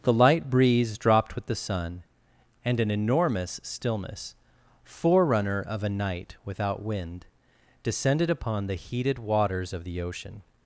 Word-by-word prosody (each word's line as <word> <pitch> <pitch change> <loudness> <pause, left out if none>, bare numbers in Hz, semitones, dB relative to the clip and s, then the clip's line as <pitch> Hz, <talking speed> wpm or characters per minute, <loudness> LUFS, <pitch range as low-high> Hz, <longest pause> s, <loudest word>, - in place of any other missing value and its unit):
The 125 - +5
light 135 +6 +6
breeze 120 -4 +4
dropped 110 -1 +4
with - - -8
the 115 - -3
sun, 90 -3 -5 0.6
and 120 -1 +1
an 110 -2 +2
enormous 105 - +1
stillness, 110 -6 -5 0.5
forerunner 120 - +3
of 105 +2 -6
a 105 - -1
night 100 -2 -5
without 100 0 -4
wind, 90 -5 -7 0.6
descended 145 +6 +1
upon 110 -11 -2
the 95 0 -3
heated 125 +8 -3
waters 105 -5 0
of 90 -3 -7
the 90 0 -7
ocean. 90 +4 -9
105 Hz, 140 wpm, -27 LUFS, 95-125 Hz, 0.6 s, light